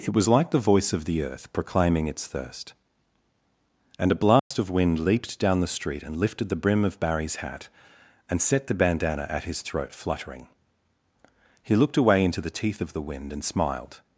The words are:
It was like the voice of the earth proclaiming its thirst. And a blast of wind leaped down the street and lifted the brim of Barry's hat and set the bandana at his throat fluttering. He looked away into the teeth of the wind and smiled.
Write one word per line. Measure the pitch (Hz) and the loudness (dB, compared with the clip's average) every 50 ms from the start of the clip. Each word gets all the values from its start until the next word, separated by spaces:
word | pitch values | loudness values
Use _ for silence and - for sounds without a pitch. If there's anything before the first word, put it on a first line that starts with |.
| - | -4
It | - 104 | 2 2
was | 113 95 | 2 4
like | 110 117 131 170 - | 6 6 4 4 2
the | - 143 104 | 0 2 4
voice | 104 101 98 95 - - | 4 4 4 4 0 -4
of | 87 78 | -4 -2
the | 87 82 80 | -2 -2 -2
earth | 71 65 67 - - - - | -2 -4 -8 -12 -16 -8 -6
proclaiming | - - - - 95 87 85 82 80 78 | -6 -6 0 2 2 4 4 2 2 0
its | 76 71 - - | -2 -6 -8 -12
thirst. | - - 69 65 64 - - - - - _ _ _ _ _ _ _ _ _ _ _ _ _ _ _ _ _ _ _ _ _ _ _ _ - | -8 -8 -8 -8 -8 -14 -16 -18 -18 -20 _ _ _ _ _ _ _ _ _ _ _ _ _ _ _ _ _ _ _ _ _ _ _ _ -2
And | 92 92 | 0 0
a | 92 - | 2 4
blast | 104 104 113 135 _ _ - | 4 6 6 6 _ _ -6
of | - 104 90 | -4 -4 0
wind | 90 92 90 87 82 | 2 2 4 4 2
leaped | 80 82 90 107 120 - - - | 2 2 2 2 0 -2 -8 -6
down | _ - 98 92 92 | _ 0 2 2 2
the | 87 - - | 0 -2 -4
street | - - 78 73 73 | -6 -6 -6 -6 -6
and | 67 - 78 | -8 -8 -2
lifted | 80 98 110 - - 110 92 | -2 -2 -2 -2 -6 -6 -4
the | 95 | -4
brim | 82 80 101 104 104 104 | 0 2 2 2 2 2
of | 95 - _ | 0 -2 _
Barry's | 87 82 82 78 78 78 - | -2 -2 -2 -2 -4 -6 -8
hat | - - 67 - - - - _ _ - - _ _ - _ _ _ _ | -8 -10 -10 -12 -12 -16 -20 _ _ -20 -20 _ _ -20 _ _ _ _
and | - 90 90 | -4 -4 -2
set | - - 139 135 135 | 0 0 0 -2 0
the | - 110 | -2 0
bandana | 90 92 87 85 78 85 80 76 71 73 73 | 2 2 2 2 0 0 -2 -2 -4 -6 -6
at | 78 76 - | -6 -6 -6
his | 87 78 - | -6 -10 -10
throat | - - - 80 69 67 - | -10 -6 -6 -6 -6 -6 -12
fluttering. | - - 87 76 69 - 69 67 65 62 _ _ _ _ _ _ _ _ _ _ _ _ _ _ _ _ _ _ _ _ _ _ _ | -10 -6 -6 -6 -6 -8 -14 -16 -16 -18 _ _ _ _ _ _ _ _ _ _ _ _ _ _ _ _ _ _ _ _ _ _ _
He | _ - 110 | _ 2 4
looked | 107 139 - - | 4 4 2 2
away | 156 127 110 98 95 95 | 4 6 6 6 6 4
into | 90 85 - | 2 0 -2
the | 80 82 | -8 -8
teeth | - - - 110 107 - | -8 -4 -4 -4 -4 -4
of | 101 82 - | -8 -6 -6
the | 80 | -8
wind | 73 73 71 67 69 69 73 | -8 -6 -8 -10 -8 -10 -10
and | 73 71 | -8 -8
smiled. | - - 95 82 71 67 62 64 - - - _ _ _ | -4 -2 0 0 0 -2 -6 -10 -14 -20 -20 _ _ _